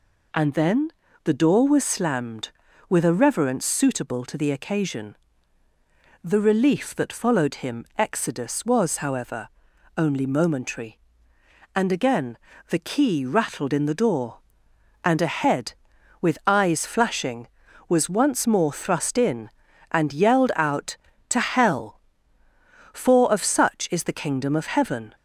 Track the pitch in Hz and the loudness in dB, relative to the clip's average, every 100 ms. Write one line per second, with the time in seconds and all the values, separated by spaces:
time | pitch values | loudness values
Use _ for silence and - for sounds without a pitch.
0 | _ _ _ 160 151 139 156 240 311 _ | _ _ _ -2 0 2 0 0 -2 _
1 | _ _ - 131 160 202 277 294 - - | _ _ -4 2 4 4 4 2 0 -4
2 | 170 131 120 113 - _ _ _ _ 175 | -4 -4 -6 -12 -14 _ _ _ _ 2
3 | 170 175 285 220 135 131 - - 269 - | 4 4 4 4 0 -2 -4 0 0 0
4 | 143 123 123 147 147 139 - 202 190 120 | -6 -6 -8 -4 -2 -4 -4 -4 -2 -6
5 | 104 - _ _ _ _ _ _ _ _ | -12 -16 _ _ _ _ _ _ _ _
6 | _ _ 170 208 208 220 277 220 - - | _ _ -2 2 4 4 4 2 -4 -6
7 | - - 233 226 147 - 131 117 - - | -6 -2 2 2 2 -2 -8 -8 -8 -4
8 | 220 - - 123 117 - 220 247 170 - | -4 -4 -6 -6 -8 -6 0 0 0 -2
9 | 147 131 120 117 104 _ _ _ _ - | -4 -4 -6 -10 -12 _ _ _ _ -2
10 | 156 139 135 139 170 139 120 - 113 _ | 0 0 0 0 0 0 -6 -10 -14 _
11 | _ _ _ _ _ _ - 190 190 180 | _ _ _ _ _ _ -6 -2 0 0
12 | 262 233 123 113 _ - _ 170 - - | 2 0 -2 -10 _ -20 _ -4 -2 0
13 | 277 160 127 190 220 - 139 143 147 156 | 2 2 0 0 -2 -6 -2 0 0 0
14 | 233 156 117 - _ _ _ _ _ _ | 0 0 -4 -10 _ _ _ _ _ _
15 | - 160 165 - 277 160 - - _ _ | 0 0 0 0 0 0 -4 -18 _ _
16 | _ _ 175 151 - 202 190 156 - - | _ _ -2 0 2 2 2 0 -2 0
17 | 226 - 135 117 120 _ _ - _ 170 | 0 0 -6 -8 -14 _ _ -20 _ 0
18 | - 196 285 247 - 208 151 - - 165 | 2 2 2 2 2 2 2 -2 -4 -2
19 | - - 233 120 110 _ _ _ _ 165 | -2 0 0 -2 -10 _ _ _ _ -2
20 | 151 139 208 262 262 - 151 143 - - | 0 2 4 4 2 0 -2 -2 -6 -16
21 | _ _ _ 247 - - 226 131 107 _ | _ _ _ -2 0 2 2 2 -6 _
22 | _ _ _ _ _ _ _ - - - | _ _ _ _ _ _ _ -20 -20 -2
23 | - 254 247 208 - - 269 - - 175 | 4 4 4 2 0 2 2 0 -6 -4
24 | - - 156 135 139 151 - - 269 127 | -4 -6 -4 -2 0 -2 0 -2 -2 -4
25 | 107 _ | -10 _